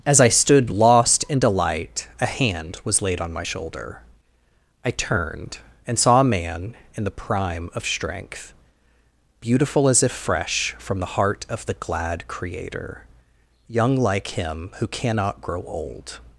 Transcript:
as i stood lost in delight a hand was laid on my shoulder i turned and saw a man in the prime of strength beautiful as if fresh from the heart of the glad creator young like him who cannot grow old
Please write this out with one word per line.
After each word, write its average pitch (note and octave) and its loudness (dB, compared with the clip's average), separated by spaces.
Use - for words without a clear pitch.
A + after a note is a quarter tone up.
as C#3 4
i B2 8
stood C3 4
lost A#2 6
in C#3 0
delight F2 0
a B2 2
hand F2+ -4
was G#2+ 2
laid F#2 -2
on E2+ -6
my E2 -6
shoulder E2 -8
i B2 0
turned D#2 -4
and A#2+ 0
saw B2 6
a C3+ 6
man F2 -2
in A2+ -6
the G2+ -2
prime F2 -4
of - -8
strength - -8
beautiful C#3 2
as B2+ 4
if B2+ 2
fresh - -4
from - -6
the F2+ -2
heart G#2 0
of - -8
the F#2+ -4
glad E2+ -6
creator - -10
young A#2 4
like G#2 2
him E2 -6
who - 0
cannot G#2+ -2
grow F2+ -6
old - -10